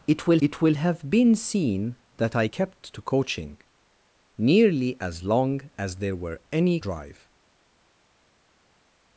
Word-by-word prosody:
It 150 +3 +1
will 165 -1 +6
it 145 +3 0
will 160 -1 +5
have 160 -1 -2
been 230 0 +6
seen 130 - -2 0.2
that 115 +1 -1
I 110 -2 +2
kept 190 - -6
to - - -13
coaching 85 - -3 0.8
nearly 135 - +4
as 90 -3 -8
long 130 +7 +1 0.2
as 100 -3 -6
there 100 -1 -4
were 85 -2 -9
any 170 +2 +2
drive. 80 - -11
130 Hz, 130 wpm, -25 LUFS, -, 0.8 s, will